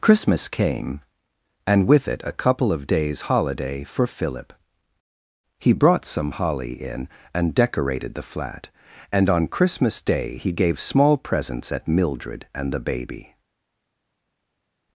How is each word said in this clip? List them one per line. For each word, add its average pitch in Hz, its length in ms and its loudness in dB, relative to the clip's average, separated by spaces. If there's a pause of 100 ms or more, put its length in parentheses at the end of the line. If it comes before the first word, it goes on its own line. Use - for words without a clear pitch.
Christmas - 460 4
came, 69 540 -2 (640)
and 101 200 4
with 139 200 6
it - 180 -6
a - 60 -4
couple 123 420 0
of 71 140 -4
days 76 340 0
holiday 69 640 -2
for 123 240 -2
Philip. 65 460 -6 (1040)
He 117 140 4
brought 147 320 2
some 73 260 -2
holly 69 460 -4
in 65 340 -8 (260)
and 85 200 0
decorated 67 600 0
the 67 80 -8
flat, - 460 -10 (420)
and 98 200 4
on 82 180 2
Christmas - 540 0
Day 62 340 -2
he 90 160 -4
gave 85 260 0
small 143 380 2
presents 65 560 -4
at - 160 -6
Mildred 71 640 -2
and 69 200 -4
the 69 80 -4
baby. 62 540 -8 (1600)